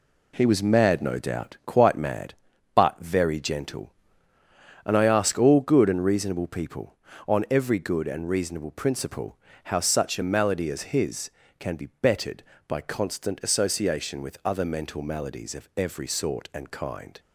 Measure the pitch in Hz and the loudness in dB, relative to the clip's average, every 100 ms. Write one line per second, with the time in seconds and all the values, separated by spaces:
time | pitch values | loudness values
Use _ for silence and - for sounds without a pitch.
0 | _ _ _ - 123 98 104 110 107 82 | _ _ _ 2 4 4 4 6 6 2
1 | 71 64 69 60 57 - - 120 113 - | -2 -4 -4 -6 -8 -14 0 6 6 4
2 | 73 55 50 - _ _ _ - 90 - | -4 -6 -10 -16 _ _ _ 4 4 2
3 | 82 90 85 78 71 73 69 60 52 _ | -2 2 2 0 -4 -6 -6 -12 -14 _
4 | _ _ _ _ _ _ - - - 107 | _ _ _ _ _ _ -20 -10 0 4
5 | 110 110 101 - 127 147 131 147 101 90 | 4 4 2 4 6 6 6 6 6 4
6 | 92 101 98 87 85 92 78 - 50 _ | 2 0 -2 -4 -4 -6 -8 -8 -14 _
7 | _ - - 104 - 135 127 104 80 85 | _ -14 0 0 2 0 2 -2 0 -2
8 | 76 73 85 95 85 85 76 - 135 127 | -2 -6 -2 -2 -2 -8 -10 -4 -2 -2
9 | - - 53 - _ - - 90 - - | -6 -8 -10 -12 _ -20 -4 -2 0 0
10 | 101 - 90 104 104 87 80 69 - 143 | 0 -2 0 0 0 0 -4 -6 -2 -2
11 | 80 - - _ _ _ 95 80 69 _ | -2 -4 -14 _ _ _ -8 -8 -10 _
12 | 131 101 - - _ _ _ 73 - - | 0 0 -4 -12 _ _ _ -8 -6 -4
13 | 98 - 104 95 98 - 98 - 98 76 | -4 -4 -6 -6 -2 0 0 0 0 -2
14 | - 71 69 - 95 95 87 78 76 78 | -6 -8 -10 -6 -6 -2 -4 -4 -6 -8
15 | 73 78 69 - 57 69 - - 90 - | -6 -6 -8 -10 -12 -14 -8 -4 -4 -6
16 | 67 - 80 64 - - 65 - 71 50 | -8 -4 -4 -6 -10 -14 -14 -10 -8 -8
17 | 50 - _ | -14 -20 _